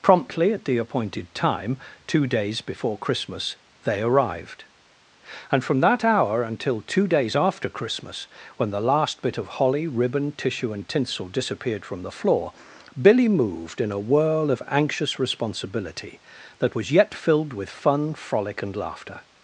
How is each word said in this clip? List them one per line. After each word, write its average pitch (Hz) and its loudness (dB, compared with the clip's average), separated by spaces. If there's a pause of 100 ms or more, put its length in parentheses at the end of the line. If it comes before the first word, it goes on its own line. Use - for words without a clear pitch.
Promptly 175 4
at - -4
the 127 2
appointed 113 -4
time, 117 0 (300)
two 151 4
days 113 -2
before 104 -4
Christmas, - -6 (260)
they 104 0
arrived. 113 0 (880)
And 135 4
from 135 0
that 220 4
hour 131 4
until 113 -2
two - 0
days 143 0
after 170 0
Christmas, - -10 (260)
when 107 0
the 101 -2
last 139 0
bit 123 -2
of 101 -8
holly, 143 2
ribbon, 131 0
tissue, 123 -4
and 104 -8
tinsel 120 -2
disappeared 113 -4
from 90 -8
the 90 -8
floor, 104 0 (480)
Billy 233 8
moved 101 0
in 110 0
a 101 -2
whirl 151 2
of 117 -2
anxious - 0
responsibility 104 -6 (400)
that 123 0
was 110 -4
yet 180 4
filled 151 2
with 98 -6
fun, 147 0
frolic, 104 -4
and 101 -6
laughter. 92 -8 (220)